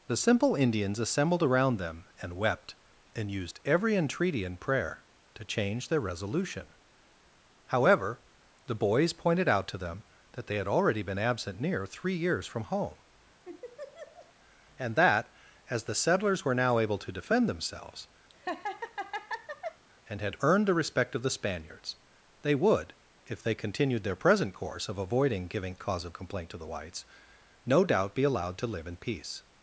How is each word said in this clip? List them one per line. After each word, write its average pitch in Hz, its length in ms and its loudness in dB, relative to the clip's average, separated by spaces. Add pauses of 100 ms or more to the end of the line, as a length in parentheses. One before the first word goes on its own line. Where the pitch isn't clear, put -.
The 120 100 0
simple 240 380 4
Indians 107 440 2
assembled 147 440 2
around 127 340 4
them, 85 300 -6 (140)
and 90 120 -8
wept, 95 420 -2 (400)
and 104 160 -4
used 95 340 -6
every 190 300 2
entreaty 160 480 0
and 90 160 -6
prayer, 110 460 -4 (300)
to 107 100 -14
change 107 440 -2
their 156 120 2
resolution. 101 680 -4 (1000)
However, 127 540 4 (460)
the 117 80 -2
boys 120 380 4
pointed 170 340 2
out 101 220 4
to - 80 -8
them 87 260 -6 (300)
that - 140 -10
they 107 80 -2
had 98 120 -2
already 120 360 2
been 95 160 -4
absent 107 420 -2
near 135 240 -2
three 185 300 -6
years 160 320 -2
from 117 180 -6
home; 175 320 -4 (1800)
and 117 180 -4
that, 131 380 4 (360)
as 120 140 -2
the 110 100 -4
settlers 190 500 2
were 127 120 2
now 127 220 4
able 107 200 2
to - 140 -8
defend 208 380 2
themselves, - 580 -10 (2000)
and 101 120 -8
had 101 200 -4
earned 190 260 4
the 185 80 2
respect 139 400 0
of 120 80 -2
the 131 80 0
Spaniards, - 680 -8 (440)
they 147 140 2
would, 139 400 2 (320)
if - 160 -10
they 113 120 0
continued 120 480 0
their 98 140 -2
present 175 360 4
course - 360 -6
of 95 100 -6
avoiding 101 480 0
giving 92 300 -6
cause 90 280 -4
of 82 80 -10
complaint 90 380 -8
to - 60 -12
the 80 100 -10
whites, 78 400 -10 (600)
no 147 180 6
doubt 101 300 0
be 135 100 0
allowed 92 340 0
to 120 100 -4
live 87 180 -6
in 85 120 -10
peace. - 460 -10 (180)